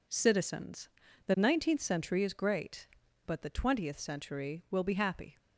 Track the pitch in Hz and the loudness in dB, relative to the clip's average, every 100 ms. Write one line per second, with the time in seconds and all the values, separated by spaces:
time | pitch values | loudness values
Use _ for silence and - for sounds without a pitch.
0 | _ - 233 202 - - - - - - | _ 4 4 4 0 -6 -8 -12 -16 -20
1 | - - - 190 214 330 320 302 - 175 | -20 -14 0 4 6 4 2 0 0 -2
2 | - 180 196 - 196 190 - - - - | 0 0 0 0 0 0 -4 -12 -18 -20
3 | _ _ - 160 - - 247 262 156 147 | _ _ -8 -6 -4 -2 0 2 -2 -6
4 | - 143 - 139 139 160 _ 190 185 196 | -8 -8 -6 -6 -4 -6 _ -2 0 0
5 | 202 170 - - _ | -2 -4 -12 -18 _